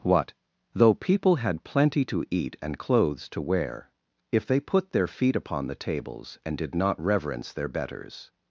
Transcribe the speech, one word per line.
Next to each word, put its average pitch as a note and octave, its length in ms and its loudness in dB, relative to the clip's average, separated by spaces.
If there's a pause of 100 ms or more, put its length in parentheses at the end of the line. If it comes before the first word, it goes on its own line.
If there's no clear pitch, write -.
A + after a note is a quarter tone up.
What F2 320 2 (400)
though G#2+ 200 8
people F#3 440 2
had A2 260 -2
plenty C#3+ 420 2
to E2 260 -2
eat D#2 300 -2
and D2 160 -4
clothes F2 520 0
to - 120 -6
wear, C#2+ 500 -2 (400)
if A2+ 140 2
they C3 140 0
put F#3+ 320 -2
their F#2+ 160 2
feet B2+ 280 0
upon C#2+ 320 -4
the C#2+ 80 -6
tables A#1+ 720 -8
and D2+ 120 -4
did C#2+ 160 -6
not F#2 260 0
reverence D#2+ 520 -2
their D2 160 -6
betters? - 640 -8 (180)